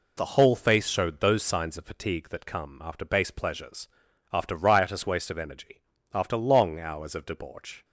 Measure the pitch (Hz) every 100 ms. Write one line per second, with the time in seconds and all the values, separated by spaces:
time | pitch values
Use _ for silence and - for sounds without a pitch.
0 | _ - 95 - 135 120 - 110 - -
1 | 87 76 98 107 - 87 82 80 - -
2 | 107 85 - 85 - 87 73 69 82 -
3 | 82 98 - - 85 78 62 - - _
4 | _ _ _ 87 - 85 98 104 92 95
5 | - 90 - 82 78 69 - - _ _
6 | _ 101 - 117 120 135 92 80 82 76
7 | 78 82 76 82 69 - - - _